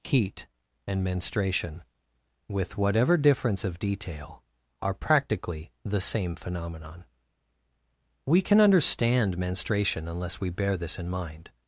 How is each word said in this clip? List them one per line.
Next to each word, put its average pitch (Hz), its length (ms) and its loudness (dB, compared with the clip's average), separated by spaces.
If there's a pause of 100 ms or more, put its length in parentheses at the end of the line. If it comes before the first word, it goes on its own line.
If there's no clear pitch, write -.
Heat 110 440 0 (380)
and 95 180 0
menstruation, 90 800 -2 (640)
with 98 300 -2
whatever 113 380 4
difference 139 460 2
of 90 160 -4
detail, 90 640 -4 (380)
are 98 140 -2
practically 92 760 -2 (140)
the 104 160 0
same 90 340 -2
phenomenon. 82 720 -8 (1200)
We 170 160 4
can 208 200 4
understand 123 760 4
menstruation 92 720 -2
unless 87 320 -4
we 90 100 0
bear 98 260 0
this 82 220 -2
in 87 100 -4
mind. 85 420 -6 (160)